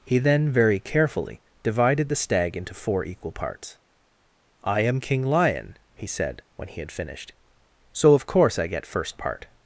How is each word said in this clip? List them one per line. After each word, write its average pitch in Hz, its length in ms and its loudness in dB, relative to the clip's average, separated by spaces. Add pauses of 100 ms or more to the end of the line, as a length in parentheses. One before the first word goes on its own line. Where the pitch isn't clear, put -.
He 127 140 0
then 147 320 2
very 113 300 4
carefully - 600 -2 (220)
divided 123 460 2
the 147 60 -2
Stag 90 420 0
into 90 160 -10
four 95 320 -2
equal 85 260 -10
parts. - 460 -10 (840)
"I 101 180 0
am 123 180 0
King 131 260 -2
Lion," 131 520 0 (160)
he - 140 -12
said, 67 340 -4 (140)
when - 120 -10
he - 120 -12
had 76 120 -10
finished, - 420 -10 (580)
"so 147 220 8
of 139 120 4
course 170 340 4
I 85 80 -2
get 85 180 -6
first - 320 -6
part. - 300 -6 (180)